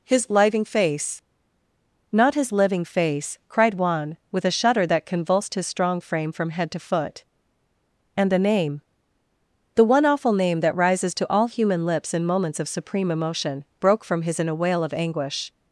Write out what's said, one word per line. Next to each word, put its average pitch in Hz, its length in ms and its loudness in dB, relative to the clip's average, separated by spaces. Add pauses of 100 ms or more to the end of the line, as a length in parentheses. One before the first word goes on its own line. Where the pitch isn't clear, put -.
"His - 260 0
LIVING 208 360 4
face? 160 560 -2 (920)
Not 240 220 4
his 277 180 -2
living 196 320 2
face?" 156 520 -2 (120)
cried 226 260 2
Juan, 165 420 -2 (140)
with 190 140 -2
a 185 60 2
shudder 226 360 2
that 165 180 0
convulsed 185 500 -2
his 185 120 -4
strong 180 340 -2
frame 160 300 -4
from 165 200 -6
head 165 200 -4
to 175 80 -8
foot - 460 -4 (920)
And 196 160 0
the 185 80 2
Name 185 420 0 (960)
the 226 100 6
one 269 200 4
awful 285 280 2
Name 180 280 0
that 160 140 2
rises 180 400 0
to - 160 -4
all 220 160 2
human 196 360 0
lips 170 300 -2
in 170 140 -2
moments 180 320 -2
of 147 80 -4
supreme 190 420 -4
emotion 160 560 -4 (140)
broke 190 240 2
from 165 180 -2
his 165 160 -4
in 165 100 -2
a 160 60 -4
wail 175 300 -2
of 151 100 -6
anguish. 160 580 -6 (200)